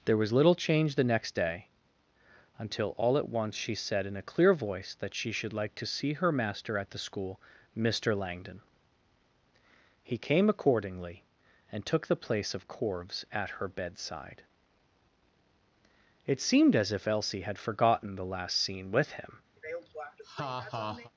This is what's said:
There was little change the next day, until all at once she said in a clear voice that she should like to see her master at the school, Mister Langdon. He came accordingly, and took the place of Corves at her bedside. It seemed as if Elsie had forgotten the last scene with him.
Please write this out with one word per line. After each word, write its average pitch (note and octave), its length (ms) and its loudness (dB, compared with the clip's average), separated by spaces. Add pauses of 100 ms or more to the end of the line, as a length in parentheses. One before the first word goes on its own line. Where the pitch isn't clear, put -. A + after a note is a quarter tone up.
There A#2 120 6
was G#2+ 160 2
little D3+ 220 8
change D#3 400 2
the C#3 80 4
next A#2 320 0
day, F2 300 -2 (920)
until G#2+ 380 -4
all B2+ 220 4
at - 100 -2
once A2 260 -2
she - 200 -4
said G2 320 -2
in G2 100 -8
a G2+ 60 -8
clear F#3 300 6
voice G2+ 460 -4
that G2 140 -6
she - 180 -4
should G#2+ 220 -4
like G#2+ 220 -4
to - 100 -6
see - 280 -2
her E3+ 180 2
master A2 480 -2
at G2 100 -6
the - 80 -12
school, F#2+ 420 -6 (360)
Mister A2+ 400 2
Langdon. F#2 460 -8 (1400)
He A#2+ 140 -4
came F3+ 320 4
accordingly, F#2 720 0 (500)
and G#2+ 140 -6
took - 220 -2
the F3 80 2
place - 400 -2
of F#2+ 120 -10
Corves F#2 640 -6
at G2+ 280 -4
her G2+ 80 -2
bedside. F2+ 760 -10 (1800)
It C#3 160 0
seemed C#4 340 6
as G#2 160 4
if G2+ 160 -2
Elsie G#2+ 340 0
had G2 180 -6
forgotten G#2+ 560 2
the F#2+ 100 -6
last F#2 360 -2
scene F#2+ 300 -4
with B2+ 200 2
him. - 260 -14 (1800)